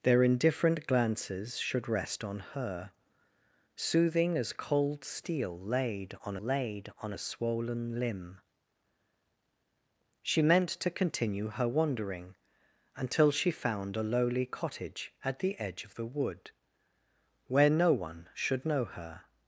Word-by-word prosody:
Their 125 0 +7
indifferent 160 +5 +4
glances 110 -3 0
should 125 -1 -1
rest 110 -1 -1
on 100 -1 -5
her, 100 -5 -6 0.8
soothing 170 +1 +3
as - - -1
cold 145 -1 0
steel 130 - -4
laid 105 -2 -2
on 100 -1 -5
laid 110 -2 -3
on 110 -1 -5
a 100 - -7
swollen 120 0 -3
limb. 95 -6 -4 1.8
She 160 - +3
meant 170 +3 +6
to 180 - -1
continue 115 - -1
her 115 +3 -1
wandering 105 - -1 0.6
until 145 +3 +4
she 145 +5 +2
found 105 -9 -3
a 110 - 0
lowly 125 +2 +1
cottage - - -7
at 135 0 -2
the 195 +2 -1
edge 95 -3 -5
of 105 - -19
the 115 - -5
wood, 140 +4 -4 1.0
where 145 +3 +6
no 165 +2 +6
one 85 0 -6
should 130 +2 -1
know 145 -5 +2
her. 85 -5 -11
120 Hz, 130 wpm, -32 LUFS, 100-145 Hz, 1.8 s, Their